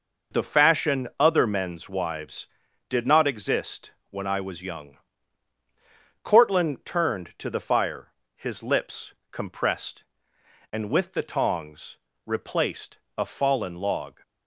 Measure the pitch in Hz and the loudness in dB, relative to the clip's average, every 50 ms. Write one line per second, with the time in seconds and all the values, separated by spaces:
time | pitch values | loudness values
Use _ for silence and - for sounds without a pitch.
0 | _ _ _ _ _ _ - 120 - - - 147 147 160 160 - - 151 139 135 | _ _ _ _ _ _ -2 -2 -2 2 4 6 6 6 4 4 0 -2 -2 -2
1 | 127 - _ - 143 160 147 156 131 110 101 98 95 90 87 85 - - 98 95 | -4 -8 _ 4 4 6 6 6 2 4 2 0 -2 -2 -6 -10 -10 -6 -4 -4
2 | 90 82 80 78 78 73 - - - _ _ _ _ _ _ _ _ _ - 120 | -2 -2 -4 -6 -8 -10 -12 -14 -14 _ _ _ _ _ _ _ _ _ -2 0
3 | 117 127 147 160 151 143 127 107 92 135 131 101 82 - - - - - _ _ | 4 6 6 6 6 4 -2 -4 -2 0 0 0 -2 -6 -12 -12 -14 -20 _ _
4 | _ _ - 98 98 98 98 98 95 95 92 82 90 92 85 78 73 71 69 _ | _ _ -6 -4 -2 -2 -2 -2 -2 -6 -8 -8 -8 -8 -8 -10 -12 -16 -20 _
5 | _ _ _ _ _ _ _ _ _ _ _ _ _ _ _ _ _ _ _ _ | _ _ _ _ _ _ _ _ _ _ _ _ _ _ _ _ _ _ _ _
6 | _ _ _ _ _ - 208 226 247 - 196 185 170 156 139 - _ - - 175 | _ _ _ _ _ 6 8 8 8 8 4 2 2 2 -2 -6 _ -4 -2 0
7 | 170 143 110 95 85 - - - - 123 101 107 - - 123 117 101 87 78 69 | 0 0 0 -4 -6 -10 -14 -10 -8 -4 -4 -4 -2 0 2 2 2 0 -4 -10
8 | 65 _ _ _ _ _ _ _ - 127 107 - 113 120 139 127 - - - - | -14 _ _ _ _ _ _ _ -8 -8 -8 -6 -2 0 0 0 0 -4 -10 -12
9 | - - - _ _ _ - - 104 92 - - - 107 92 - - - - - | -12 -12 -18 _ _ _ -8 -8 -8 -8 -4 -2 0 0 0 -2 -6 -12 -12 -14
10 | _ _ _ _ _ _ _ _ _ _ _ _ _ _ - 110 107 104 120 175 | _ _ _ _ _ _ _ _ _ _ _ _ _ _ -6 -6 -4 0 0 0
11 | 185 - _ 170 - - - 143 127 107 92 82 78 76 76 76 - - - _ | 0 0 _ -6 -6 -4 -2 0 0 0 0 -2 -6 -10 -16 -16 -18 -18 -18 _
12 | _ _ _ _ _ 107 110 - _ - - 175 151 104 82 - - - - _ | _ _ _ _ _ -4 -4 -4 _ -4 -2 0 0 0 -2 -8 -14 -16 -18 _
13 | _ _ _ - 101 - - - 139 139 139 127 104 92 87 87 98 101 95 80 | _ _ _ -6 -6 -4 -2 0 0 2 2 0 -2 -6 -6 -4 -2 -2 -2 -2
14 | 73 71 _ _ _ _ _ _ _ | -6 -10 _ _ _ _ _ _ _